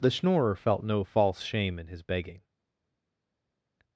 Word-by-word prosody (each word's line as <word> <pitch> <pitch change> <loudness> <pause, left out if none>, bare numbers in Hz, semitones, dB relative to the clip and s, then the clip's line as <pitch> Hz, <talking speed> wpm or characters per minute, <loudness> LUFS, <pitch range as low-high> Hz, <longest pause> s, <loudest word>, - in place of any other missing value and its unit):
The 130 - +6
Schnorrer 135 - +2
felt 105 -2 0
no 105 -2 0
false 95 -1 +2
shame 100 -5 -2
in 85 - -12
his 85 0 -15
begging. 90 0 -6
100 Hz, 135 wpm, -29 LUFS, 90-110 Hz, -, The